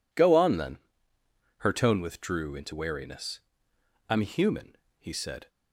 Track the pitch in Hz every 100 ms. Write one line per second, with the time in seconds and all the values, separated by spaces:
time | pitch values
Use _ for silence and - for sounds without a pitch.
0 | _ - 180 160 180 90 67 - _ _
1 | _ _ _ _ _ _ 104 - 123 101
2 | 85 - - 87 76 69 71 78 82 73
3 | 65 64 - - _ _ _ _ _ _
4 | - 110 101 - 202 - - _ _ _
5 | - - - 65 - _ _